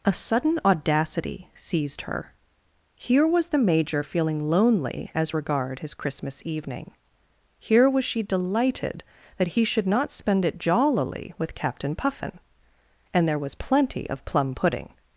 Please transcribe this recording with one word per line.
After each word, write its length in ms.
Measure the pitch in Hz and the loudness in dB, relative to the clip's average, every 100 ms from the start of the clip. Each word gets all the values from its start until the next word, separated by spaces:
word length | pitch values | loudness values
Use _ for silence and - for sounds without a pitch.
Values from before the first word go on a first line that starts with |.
A 100 | - | 2
sudden 460 | - - 226 311 330 | 0 0 0 0 0
audacity 840 | 196 165 160 151 156 - - - - | 2 2 2 0 0 -2 -4 -12 -16
seized 480 | - - 165 147 - | -10 -4 -2 -2 -6
her. 340 | - - - _ _ _ _ _ _ | -6 -8 -8 _ _ _ _ _ _
Here 340 | _ - 254 320 | _ 2 4 4
was 200 | 339 320 | 2 2
the 100 | 285 | 2
Major 440 | 208 160 156 147 | 4 2 2 -2
feeling 480 | 147 170 160 151 151 | -2 0 0 0 2
lonely 600 | 170 233 214 131 - - | 4 4 4 0 -6 -6
as 220 | 165 160 | -4 -2
regard 460 | 156 151 143 131 131 | -2 -2 -2 -2 -6
his 140 | 151 | -8
Christmas 480 | - 143 - 139 - 170 | -6 -6 -4 -6 -6 -6
evening: 460 | 156 147 131 - _ _ _ _ _ _ _ | -6 -6 -10 -12 _ _ _ _ _ _ _
here 320 | - 220 269 | 2 6 6
was 140 | 262 | 4
she 180 | 254 233 | 0 -4
delighted 800 | 208 185 180 214 262 254 - 170 - _ - - | -2 -2 0 0 0 0 -6 -8 -16 _ -20 -2
that 100 | 175 | 0
he 160 | - | 2
should 240 | 226 - 185 | 2 2 2
not 240 | 214 294 | 0 0
spend 320 | - - 196 | -2 0 2
it 160 | 180 - | 2 0
"jollily" 760 | 165 185 294 226 127 - - - | 0 2 4 2 0 -4 -12 -8
with 160 | 160 - | -8 -2
Captain 400 | 139 - 139 156 | -4 -2 -6 -2
Puffin... 420 | 277 - - - _ _ _ _ _ _ _ | -4 -4 -10 -10 _ _ _ _ _ _ _
and 160 | 180 165 | 0 2
there 100 | 151 | 0
was 160 | 143 - | -4 -8
plenty 520 | - 269 269 - - | 0 2 2 -2 -6
of 160 | 139 - | -8 -2
plum 280 | 156 135 | 0 0
pudding. 400 | 127 180 120 67 _ _ | 0 0 0 -10 _ _